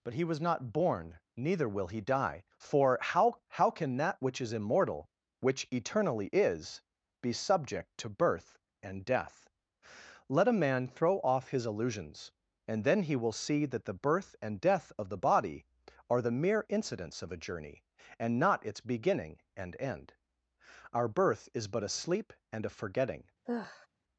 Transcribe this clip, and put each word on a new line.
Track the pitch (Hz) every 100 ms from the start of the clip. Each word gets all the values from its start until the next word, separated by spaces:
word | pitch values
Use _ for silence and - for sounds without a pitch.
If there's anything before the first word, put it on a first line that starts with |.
But | -
he | 120
was | 170 156
not | 170 170 127
born, | 151 175 104 82 85 _
neither | - 139 185 123
will | 101
he | 90 110
die, | 101 135 110 78 _ _
for | - 147 135 123
how | - 175 226 -
how | _ - 165
can | - 151 127
that | 170 -
which | 131 -
is | 120
immortal, | 110 104 160 151 76 - _ _ _
which | 127 135 -
eternally | 123 - 214 196 113 101
is, | 180 170 82 - - _ _ _ _
be | 123
subject | 113 - 190 139 101 - -
to | 113 101
birth | 170 90 - _ _ _
and | 98 95
death? | 95 123 78 - - _ _ _ - - - - _
Let | 139 208
a | 220
man | 143 131 127
throw | - 165 196
off | - 131 -
his | 135 117
illusions, | 104 123 107 78 - - _ _ _ -
and | 110
then | 113 202
he | 156
will | 135 113
see | 110 - 147 147
that | 117
the | - 95
birth | 143 175 - -
and | 110 104
death | 175 196 - -
of | 98
the | 95
body | 139 190 98 71 _ _ - - _
are | 123
the | 120
mere | 120 175 214 -
incidents | 208 - 104 85 -
of | 90
a | 85
journey, | - 87 73 - _ _ - -
and | 117 120
not | 180 175
its | 110 -
beginning | 113 120 139 175 80 - _
and | - 90 -
end: | 135 80 64 _ _ _ _ _ - - -
"Our | 117 120
birth | 107 185 107 -
is | 120 104
but | 107
a | 101
sleep | - - 190 220 - _
and | 110
a | 104
forgetting." | - 107 127 131 76 - _ - 240 - - - _ _